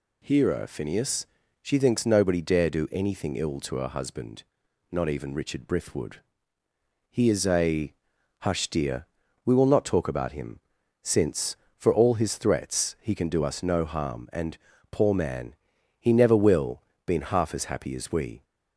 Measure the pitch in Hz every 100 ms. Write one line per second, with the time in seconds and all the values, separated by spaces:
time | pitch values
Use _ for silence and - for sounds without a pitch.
0 | _ _ - 143 117 62 52 - 76 95
1 | 139 - - _ _ _ - 143 131 110
2 | 117 107 95 90 80 90 82 80 78 90
3 | 98 95 78 64 78 69 - 65 65 67
4 | 65 - 57 55 _ _ _ _ _ 87
5 | 80 71 69 71 69 67 60 87 - 67
6 | 53 - _ _ _ _ _ _ _ _
7 | _ - 120 101 95 87 82 78 73 _
8 | _ _ _ _ 104 90 - 85 69 64
9 | - _ _ _ - 127 135 143 - 90
10 | 78 71 64 71 58 55 _ _ _ _
11 | - 110 76 - - - _ _ 117 104
12 | 120 110 110 - 107 82 - - - -
13 | - 101 82 82 73 - 90 85 78 78
14 | 71 58 58 85 82 - _ _ _ -
15 | 104 98 73 64 60 _ _ _ _ _
16 | 120 117 120 113 104 85 64 64 _ _
17 | - 82 - 95 82 73 - 67 69 64
18 | - 85 64 57 _ _ _